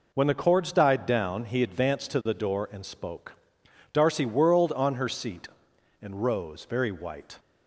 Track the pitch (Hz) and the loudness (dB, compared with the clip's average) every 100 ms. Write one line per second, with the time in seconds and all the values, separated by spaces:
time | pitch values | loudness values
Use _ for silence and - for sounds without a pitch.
0 | _ 135 143 139 175 180 165 175 147 135 | _ 0 2 2 4 4 2 4 4 4
1 | - 120 95 95 113 127 117 92 131 139 | 2 0 0 -4 -4 0 0 2 0 0
2 | - 135 113 101 104 98 104 98 95 - | -2 -2 -2 -2 -2 -2 -4 -10 -16 -12
3 | 90 85 - - _ _ _ _ _ 147 | -10 -10 -16 -20 _ _ _ _ _ 2
4 | 160 - 127 113 160 175 175 131 139 127 | 2 2 0 4 4 6 4 2 0 0
5 | 131 - 120 87 - _ _ _ _ _ | -4 -4 -8 -10 -16 _ _ _ _ _
6 | 104 98 123 107 82 78 - 120 120 87 | -12 -4 -2 -2 -4 -14 -6 -4 -4 -6
7 | 87 73 - - _ _ | -10 -12 -16 -20 _ _